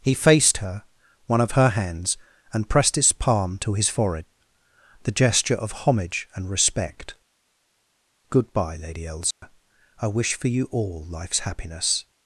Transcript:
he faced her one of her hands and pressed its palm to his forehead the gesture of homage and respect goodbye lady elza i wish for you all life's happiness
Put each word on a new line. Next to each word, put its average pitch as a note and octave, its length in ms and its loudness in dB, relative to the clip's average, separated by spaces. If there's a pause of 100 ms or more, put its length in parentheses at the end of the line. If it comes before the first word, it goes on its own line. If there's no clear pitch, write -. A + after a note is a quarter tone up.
he C3+ 140 2
faced - 420 6
her G2 260 -8 (440)
one A#2 140 4
of A#2 100 2
her C3 180 6
hands F#2 480 -2 (340)
and A2 180 -2
pressed - 280 4
its C#3+ 140 2
palm G2 480 0
to G#2 160 -2
his G#2 120 0
forehead F2 380 -2 (800)
the - 80 -2
gesture A#2+ 440 2
of - 300 -10
homage G#2 480 0
and F#2+ 160 -8
respect - 640 -2 (1200)
goodbye F#2+ 460 0
lady D#2+ 260 -10
elza D#2+ 460 -8 (520)
i A#2 60 -2
wish A2 260 -2
for - 140 -4
you B2+ 240 0
all F2+ 340 -4
life's E2 340 -6
happiness - 680 -4 (200)